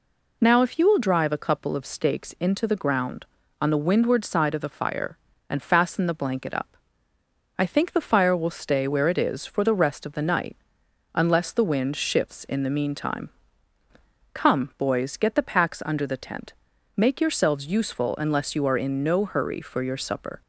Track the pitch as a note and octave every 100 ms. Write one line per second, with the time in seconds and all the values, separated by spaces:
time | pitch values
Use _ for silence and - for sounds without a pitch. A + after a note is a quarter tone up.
0 | _ _ _ _ A3+ A#3+ B3 - F4+ G4+
1 | G3 F3 D3+ D3 - D3+ D3 D3 - -
2 | D3 C#3+ - - F3+ G3 G#3 G#3 D3 C3
3 | B2+ - - _ _ _ D3+ D3+ D3+ G#3+
4 | A#3 A#3+ - F3 D3+ D3+ D3 - - -
5 | - - _ _ _ C#3+ - F3 F3 -
6 | F3+ E3 C3+ C3 - - - _ _ _
7 | _ _ _ _ _ - F#3 C#4+ E4+ E4+
8 | - G#3 F3+ F3+ E3 - - C#3 C3+ C#3+
9 | D3+ E3+ G#2+ A2+ - - G#3 G3+ D3+ -
10 | D3 D3 D#3 E3+ - - _ _ _ _
11 | _ - E3+ E3+ F3+ - G3+ C#3 C3 C#3+
12 | - - - - - C#3 C3+ D3 C#3+ C#3+
13 | - - - _ _ _ _ _ _ -
14 | _ _ _ - D4+ D#3 C3 _ C#3 B2+
15 | C3 - G#3+ - - F#3 E3+ - - D3+
16 | C#3+ C3 - - - _ _ _ _ -
17 | A#3 C4 D#4+ - E3 C#3+ C#3+ G#3 - -
18 | A#2+ - D#3 D3 - D#3 C#3 C3 C3+ C3+
19 | D3 F3+ G#3 D3 D#2+ - - - C3 C3+
20 | - - - G1+